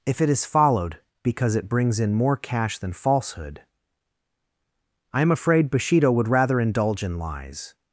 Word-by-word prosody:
If 135 -2 -3
it 160 -2 +2
is 145 - +1
followed 145 - +2 0.2
because 120 -2 -1
it 105 -4 -3
brings 120 -2 0
in 105 -2 0
more 135 +5 +1
cash 115 -4 -4
than 95 -2 -8
falsehood, 90 - -3 1.5
I 130 - 0
am 165 +2 +3
afraid 160 -3 +2
Bushido 140 +2 +3
would 120 -2 0
rather 130 0 +2
indulge 110 -2 -1
in 85 -3 -5
lies! 75 -3 -11
120 Hz, 160 wpm, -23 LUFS, 100-135 Hz, 1.5 s, am